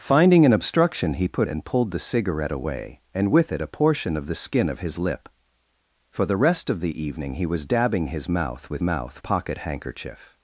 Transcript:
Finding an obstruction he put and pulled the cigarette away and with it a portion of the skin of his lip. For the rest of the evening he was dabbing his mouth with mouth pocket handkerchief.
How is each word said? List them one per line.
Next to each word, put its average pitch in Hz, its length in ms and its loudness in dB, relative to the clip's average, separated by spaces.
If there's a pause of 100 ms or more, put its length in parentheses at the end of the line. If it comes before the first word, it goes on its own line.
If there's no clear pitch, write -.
Finding 165 460 8
an 123 40 8
obstruction 110 600 2
he 87 140 0
put 113 200 -2
and 78 180 -6
pulled 123 260 0
the 87 80 -4
cigarette 80 540 -2
away 65 480 -6 (120)
and 98 160 0
with 160 220 2
it 73 100 -4
a 78 60 -4
portion 151 480 0
of 73 120 -4
the 82 80 -4
skin 110 340 0
of 69 100 -6
his 80 180 -6
lip. 85 300 -4 (840)
For - 160 -2
the 98 120 0
rest 151 320 0
of 101 100 -2
the 80 240 -4
evening 71 300 -6
he 82 120 -4
was 80 200 -4
dabbing 107 420 0
his 73 220 -6
mouth 78 400 -4
with 73 140 -4
mouth 73 400 -4
pocket 90 400 -4
handkerchief. - 840 -10